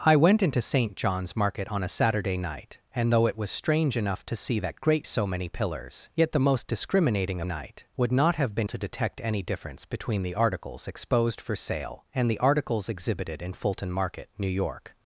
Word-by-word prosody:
I 155 0 +8
went 180 +9 +7
into 135 - +3
Saint 115 -5 +2
John's 95 -2 -1
Market 100 -1 0
on 100 -3 -2
a 90 - -3
Saturday 105 -4 +2
night; 85 -5 -7 0.2
and 120 -1 +2
though 115 0 +6
it - - -3
was 105 -2 -2
strange 155 -4 +2
enough 100 -5 -2
to - - -4
see 115 +1 +1
that - - -6
great 155 -1 +2
so 105 -4 +1
many 90 -2 -3
pillars, - - -4
yet 165 -1 +3
the 140 -3 +3
most 135 -3 +2
discriminating 100 - +1
night 85 -5 -7
would 125 -1 +1
not 155 +7 +4
have 135 -9 0
been 105 -2 -1
to - - -5
detect - - -4
any 110 -3 -1
difference - - -5
between 105 -4 -3
the 90 -1 -4
articles 110 -5 -1
exposed 115 -2 +1
for - - -4
sale, - - -2
and 125 -2 +2
the 110 - 0
articles 130 -6 +2
exhibited 90 -5 -3
in 90 +1 -6
Fulton 95 -1 -3
Market, 95 0 -3
New 95 -2 -2
York. 95 +1 -4
110 Hz, 205 wpm, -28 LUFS, 95-130 Hz, 0.2 s, I